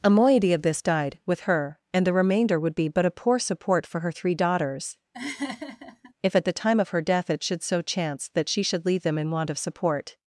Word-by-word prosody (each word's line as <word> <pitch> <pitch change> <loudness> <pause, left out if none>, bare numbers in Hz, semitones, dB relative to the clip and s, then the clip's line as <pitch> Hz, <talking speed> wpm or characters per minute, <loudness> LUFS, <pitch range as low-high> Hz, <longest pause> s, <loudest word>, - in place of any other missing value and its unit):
A 205 - +6
moiety 220 -1 +6
of 170 -3 +1
this 160 -2 +1
died 155 -3 -1
with 180 -2 -1
her, 150 -6 -1
and 185 0 +3
the 180 - +3
remainder 190 0 +3
would 165 +1 -1
be 160 -1 -1
but 180 +4 +1
a 180 - +3
poor 245 +8 +1
support 190 -6 0
for 170 - -6
her 170 +1 -3
three 180 +3 -2
daughters, 170 -6 -1 1.3
if 190 0 +3
at 180 - +2
the 180 - 0
time 220 +5 +2
of 200 - +1
her 170 - 0
death 180 +2 0
it 155 -3 -2
should 180 -3 -2
so 175 0 -1
chance 155 -3 -4
that 160 -3 0
she 205 +3 +1
should 185 -2 -1
leave 185 -1 +1
them 160 -3 0
in 155 0 -2
want 160 0 -2
of 155 - -5
support. 160 -2 -3
175 Hz, 230 wpm, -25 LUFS, 160-185 Hz, 1.3 s, A